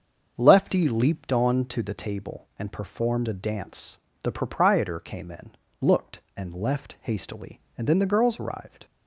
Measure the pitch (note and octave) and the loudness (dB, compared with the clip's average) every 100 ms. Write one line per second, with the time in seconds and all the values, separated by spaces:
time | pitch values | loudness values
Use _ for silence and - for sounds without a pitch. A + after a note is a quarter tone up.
0 | _ _ _ - B2 F#3+ - F#3 D#3 A2+ | _ _ _ 6 8 8 6 2 2 2
1 | B2+ D#3+ - B2 B2 B2+ C3 - G#2 G#2 | 2 0 -2 0 2 2 0 -4 -4 -6
2 | A2 G2+ - - - - G#2 - G2 - | -6 -6 -6 -12 -16 -10 -8 -6 -10 -4
3 | A#2 A#2+ A#2 F#2+ G#2+ G#2+ - - - - | -2 0 -2 -2 -4 -4 -6 -8 -8 -12
4 | _ _ B2 - C3 - F#3 F#3+ G2 E2 | _ _ -6 -4 -6 2 2 2 0 -6
5 | - F#2 F2 E2 - - _ _ C3+ - | -8 -10 -10 -14 -16 -20 _ _ 2 2
6 | - - _ - F#2 F2 A2 C#3+ - - | 0 -20 _ -10 -8 -4 -2 -2 -6 -10
7 | - G#2+ - G#2+ G2 - _ - A#2+ F#3 | -4 -4 -4 -10 -12 -16 _ -6 0 2
8 | G3 G#3 A#3+ - G#2+ - - - - _ | 2 2 2 0 -6 -8 -12 -20 -20 _